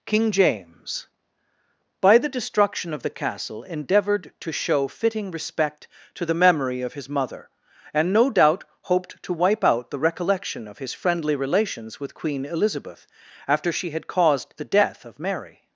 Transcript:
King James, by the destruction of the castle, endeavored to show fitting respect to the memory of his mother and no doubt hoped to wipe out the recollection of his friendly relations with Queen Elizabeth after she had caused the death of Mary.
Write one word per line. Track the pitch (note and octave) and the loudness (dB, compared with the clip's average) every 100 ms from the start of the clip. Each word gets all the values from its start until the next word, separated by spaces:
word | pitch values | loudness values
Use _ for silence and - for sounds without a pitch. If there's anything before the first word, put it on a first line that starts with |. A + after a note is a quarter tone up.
King | - G#3+ A3+ | 0 0 2
James, | F3+ F3 G#2 E2 _ - - - _ _ _ _ _ _ _ _ _ | 4 2 2 -10 _ -12 -12 -12 _ _ _ _ _ _ _ _ _
by | F#3+ A#3 | 6 6
the | C#4 | 4
destruction | B3+ - - G3+ - F3 | -6 -4 0 0 0 -6
of | D3+ | -6
the | C#3+ | -6
castle, | - C#3 G2+ - A2 | -4 -6 -6 -10 -12
endeavored | A#2+ D#3 C3 G3+ C3+ G3 E3 _ | -8 -8 2 2 2 -4 -4 _
to | - | -8
show | - - D3 C#3 | -6 -2 0 0
fitting | - A3+ A3 G3+ | -2 -2 -2 -6
respect | E3 - - D3+ _ - - - | -8 -8 -2 -2 _ -20 -20 -20
to | - | -6
the | D#3 | -2
memory | E3 F3+ D#3+ C3 B2+ | 4 4 4 -2 -4
of | B2 | -6
his | C#3+ C3 | -8 -6
mother | C#3+ C3 F2+ - _ _ _ - | -4 -4 -8 -16 _ _ _ -4
and | D3+ E3+ | -2 2
no | G#3 C4 | 4 4
doubt | G3+ D#3 F3+ - _ | 6 4 4 -8 _
hoped | - F#3 F#3 - | 0 0 0 -16
to | - | -8
wipe | E3 F3+ G#3 | 0 0 2
out | F3 A#2+ B2 | 2 2 -2
the | C#3 | -2
recollection | D#3 E3+ F3 F#3+ - C3+ | -2 0 -2 -2 -4 -10
of | G#2+ G2+ | -12 -10
his | C3+ | -10
friendly | - F3+ E3+ D3+ | -4 -2 0 -2
relations | C#3+ C3+ F3+ A3 - A2 - | -2 0 0 0 -6 -12 -10
with | C#3 | -12
Queen | - D#3+ C#3+ | -6 -6 -4
Elizabeth | C#3 E3 G#3 D3+ F#2 E2+ _ _ - - - | -4 -2 -2 -2 -10 -16 _ _ -20 -14 0
after | D3+ F3 | 0 0
she | D#3 F3 | -4 -4
had | D3+ - | -6 -4
caused | - E3 C#3 - | 2 4 2 -4
the | - | -12
death | C3 G3 G#2 - | 0 2 2 -2
of | A#2+ A#2+ | -20 -8
Mary. | F3+ F3 F2 E2 _ | -6 -6 -10 -20 _